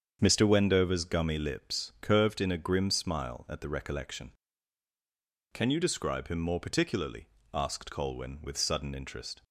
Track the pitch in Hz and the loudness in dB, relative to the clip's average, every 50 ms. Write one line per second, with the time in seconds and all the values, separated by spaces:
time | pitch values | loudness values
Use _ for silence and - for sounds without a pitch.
0 | _ _ _ _ 104 95 - - 110 104 104 101 101 98 95 95 92 87 92 87 | _ _ _ _ 4 4 6 6 6 6 8 6 6 6 6 4 4 4 2 -2
1 | 82 - - 85 80 80 78 78 76 73 64 50 _ _ - - - - _ _ | -2 -2 0 0 0 0 0 -2 -2 -4 -4 -6 _ _ -6 -6 -6 -8 _ _
2 | - - 104 107 107 110 - - 98 92 90 85 80 - 92 92 95 98 95 - | 0 4 6 6 6 4 2 0 0 0 0 -2 0 2 2 2 4 2 0 -2
3 | - 92 82 76 65 62 60 - - - 73 71 - 73 71 71 - - 71 71 | -2 -2 -2 -2 -2 -6 -8 -10 -10 -10 -10 -8 -6 -6 -6 -6 -4 -4 -6 -6
4 | 65 - - - 60 60 _ _ _ _ _ _ _ _ _ _ _ _ _ _ | -6 -8 -12 -12 -12 -14 _ _ _ _ _ _ _ _ _ _ _ _ _ _
5 | _ _ _ _ _ _ _ _ _ _ _ - 113 123 143 170 180 170 - - | _ _ _ _ _ _ _ _ _ _ _ -2 0 0 2 2 0 -2 -2 -2
6 | - 76 67 65 67 - 85 82 85 85 87 85 - 85 - - 170 - - 101 | -4 -2 -4 -4 -4 -4 -4 -2 0 0 -2 -2 -4 -2 0 0 0 0 -2 -4
7 | 78 67 57 55 - _ _ _ _ _ - 71 71 69 - - - - - - | -4 -4 -8 -12 -16 _ _ _ _ _ -2 -2 -2 -2 -4 -10 -10 -10 -6 -4
8 | 71 67 65 64 64 65 69 73 - 69 69 - - - 80 73 69 71 69 67 | -4 -4 -4 -6 -8 -10 -10 -10 -10 -8 -4 -2 -2 0 0 -2 -2 -6 -6 -8
9 | 67 - - 62 - - - - _ _ | -10 -10 -12 -12 -12 -12 -14 -14 _ _